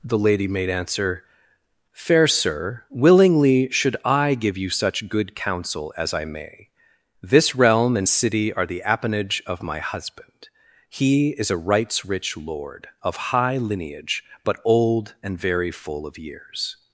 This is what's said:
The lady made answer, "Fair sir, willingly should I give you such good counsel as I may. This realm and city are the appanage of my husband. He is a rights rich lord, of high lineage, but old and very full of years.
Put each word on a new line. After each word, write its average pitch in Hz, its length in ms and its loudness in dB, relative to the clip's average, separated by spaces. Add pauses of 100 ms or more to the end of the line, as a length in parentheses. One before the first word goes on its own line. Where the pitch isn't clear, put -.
The 120 140 -2
lady 104 300 2
made 95 220 -2
answer, 92 540 -4 (680)
"Fair 160 360 2
sir, 90 640 -2
willingly 147 800 6
should - 340 -2
I 143 320 2
give 107 220 -2
you 95 120 -4
such 101 380 -2
good 104 280 -2
counsel 87 600 -6
as 82 180 -4
I 80 120 -4
may. 76 440 -14 (520)
This 127 340 4
realm 120 400 4
and 107 140 0
city 107 460 0
are 92 120 -2
the 87 180 -8
appanage 104 640 -2
of 90 160 -6
my 78 180 -8
husband. - 680 -12 (400)
He 139 420 2
is 110 200 -4
a 95 80 0
rights 104 480 0
rich 95 300 -4
lord, 76 520 -10 (140)
of 90 140 -4
high 127 420 0
lineage, 85 680 -6 (200)
but - 200 -2
old 113 580 2
and 95 160 -6
very 90 320 0
full 76 360 -10
of 73 120 -12
years. - 600 -12 (160)